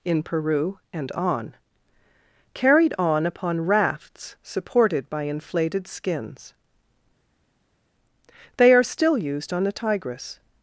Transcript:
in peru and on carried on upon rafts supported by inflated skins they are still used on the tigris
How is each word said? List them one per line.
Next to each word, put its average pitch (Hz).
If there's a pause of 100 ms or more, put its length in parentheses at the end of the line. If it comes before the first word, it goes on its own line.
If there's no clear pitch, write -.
in 165
peru 156 (120)
and 147
on 135 (1000)
carried 294
on 160
upon 170
rafts 175
supported 185
by 151
inflated 160
skins 131 (2000)
they 247
are 247
still 320
used 147
on 180
the 196
tigris 202 (240)